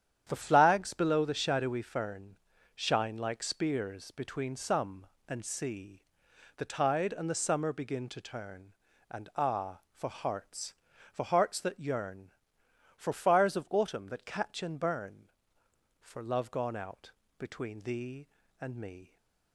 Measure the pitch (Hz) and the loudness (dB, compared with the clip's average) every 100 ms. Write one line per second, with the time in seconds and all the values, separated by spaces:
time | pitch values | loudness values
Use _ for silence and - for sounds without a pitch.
0 | _ _ - - - 147 160 196 - - | _ _ -8 -8 6 10 10 8 0 0
1 | 160 156 147 139 - 135 127 120 110 131 | 2 4 2 0 2 2 2 -2 -2 -2
2 | 107 98 98 98 _ _ _ - - 117 | -2 -6 -14 -20 _ _ _ -6 2 4
3 | 110 110 113 117 - - 160 135 98 95 | 2 -2 -4 -2 -6 -2 0 2 -2 -6
4 | - - 127 - 131 131 - 180 101 95 | -14 -10 -8 -4 -4 -6 0 2 2 -8
5 | 92 _ - 123 - - 139 104 98 98 | -18 _ -8 -8 -6 -4 -4 -6 -10 -18
6 | _ _ _ - - - - - 139 151 | _ _ _ -20 -20 -10 -8 2 4 4
7 | 190 196 165 160 - 156 156 143 131 131 | 0 -2 -2 0 2 2 2 -2 -4 -4
8 | 123 - - 123 101 95 98 _ _ _ | -4 -10 -10 -10 -10 -14 -18 _ _ _
9 | _ 113 101 - 143 107 95 95 _ - | _ -10 -6 0 2 2 -2 -10 _ -8
10 | 135 - 135 98 - - - _ _ _ | -8 -4 -2 -2 -6 -12 -12 _ _ _
11 | - - 139 175 214 - 180 - 143 123 | -14 -8 2 4 4 0 -6 -4 -2 -2
12 | 98 95 95 _ _ _ _ _ _ _ | -4 -10 -18 _ _ _ _ _ _ _
13 | - - 190 180 196 185 147 196 214 113 | -4 2 6 8 6 2 0 0 2 -2
14 | 98 123 - 196 214 - 175 151 170 151 | -8 -10 -8 -4 -4 -4 -6 -2 -2 -2
15 | 98 101 107 _ _ _ _ _ _ _ | -6 -14 -20 _ _ _ _ _ _ _
16 | - 123 117 123 120 131 120 110 95 - | -14 -10 -2 -2 0 -2 -2 -2 -6 -10
17 | - _ _ _ 127 - 120 107 101 120 | -20 _ _ _ -10 -6 -8 -6 -4 -4
18 | 123 135 143 _ _ _ 131 120 101 90 | -6 -10 -16 _ _ _ -8 -6 -8 -10
19 | 92 _ _ _ _ | -20 _ _ _ _